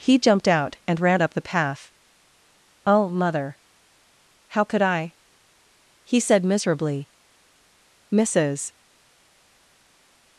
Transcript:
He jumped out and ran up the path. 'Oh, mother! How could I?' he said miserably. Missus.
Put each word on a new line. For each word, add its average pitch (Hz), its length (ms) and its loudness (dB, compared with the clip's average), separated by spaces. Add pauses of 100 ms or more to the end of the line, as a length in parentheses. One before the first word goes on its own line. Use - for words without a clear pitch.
He 262 160 4
jumped 202 300 2
out 156 300 0 (100)
and 170 120 -2
ran 180 220 2
up 160 140 -2
the - 120 -6
path. 147 440 -6 (960)
'Oh, 202 200 2
mother! 165 520 -4 (880)
How 214 160 -2
could 208 180 -2
I?' 175 320 -2 (920)
he - 160 0
said 208 240 2
miserably. 156 640 -2 (1000)
Missus. 151 640 -2 (1700)